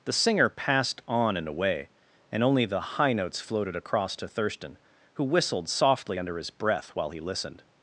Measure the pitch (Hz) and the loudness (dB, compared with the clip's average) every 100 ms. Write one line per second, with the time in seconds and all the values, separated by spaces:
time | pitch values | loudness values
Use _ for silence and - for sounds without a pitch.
0 | - - 233 208 117 - - 135 131 - | -2 0 2 4 4 2 2 2 2 -6
1 | - 120 113 92 78 76 95 78 69 _ | -2 2 2 2 -2 0 0 0 -6 _
2 | _ _ _ 110 120 135 110 95 80 - | _ _ _ 2 4 4 2 0 -4 0
3 | 143 110 90 - - 110 98 87 - 110 | 2 2 -2 -6 -4 -2 -2 -4 -2 -2
4 | 95 - 90 - 107 - 76 - _ _ | -2 -6 -6 -2 -2 -4 -12 -14 _ _
5 | _ - 135 170 - 95 82 - 139 131 | _ -6 2 2 2 -4 -4 2 4 4
6 | - 92 90 85 76 _ 107 92 - - | 0 -4 -4 -6 -8 _ 0 0 -4 -6
7 | 78 82 82 95 73 - _ _ | -6 -6 -6 -6 -8 -12 _ _